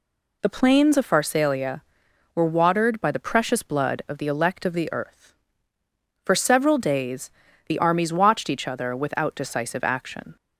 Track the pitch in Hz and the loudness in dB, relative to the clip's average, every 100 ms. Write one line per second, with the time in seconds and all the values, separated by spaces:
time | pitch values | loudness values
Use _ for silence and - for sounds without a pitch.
0 | _ _ _ _ 202 - 254 269 294 285 | _ _ _ _ -4 2 4 6 6 4
1 | - 156 156 156 147 135 131 147 _ _ | 2 0 2 0 0 0 -4 -8 _ _
2 | _ _ _ - 165 165 170 196 226 220 | _ _ _ -2 0 4 2 4 0 0
3 | 151 139 - 226 226 233 - 147 131 123 | -2 -2 0 -2 0 -4 -2 -2 0 -2
4 | - 147 147 147 165 - 185 170 147 123 | -8 -6 -4 0 -2 -2 -6 -4 -4 -6
5 | 110 _ _ _ _ _ _ _ _ _ | -8 _ _ _ _ _ _ _ _ _
6 | _ _ - 185 - 254 294 302 180 139 | _ _ -2 0 4 4 4 2 0 -2
7 | 127 131 - _ _ _ _ 156 170 170 | -4 -8 -12 _ _ _ _ 0 2 2
8 | 165 165 202 220 - 139 - 127 123 127 | 0 4 4 4 -4 -6 -6 -6 -6 -4
9 | 147 - 156 - 135 123 117 127 - 127 | -4 -2 -4 -4 -6 -6 -6 -4 -4 -4
10 | - - - - _ | -6 -14 -16 -20 _